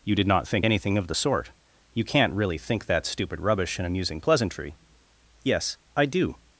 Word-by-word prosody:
"You 105 - 0
did 100 -1 +2
not 95 -2 +3
think 110 - +2
anything 105 -2 +2
of 95 - -3
the 80 - -5
sort. - - 0 0.4
You 115 - -1
can't 140 -3 +3
really 95 -5 -1
think 80 - -4
that - - +1
stupid - - -4
rubbish 95 -3 0
an 90 - -3
amusing 85 -3 -3
pleasantry?" - - +1 0.7
"Yes, - - 0 0.2
I 145 - +5
do." 180 +6 -1
100 Hz, 190 wpm, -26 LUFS, 90-110 Hz, 0.7 s, I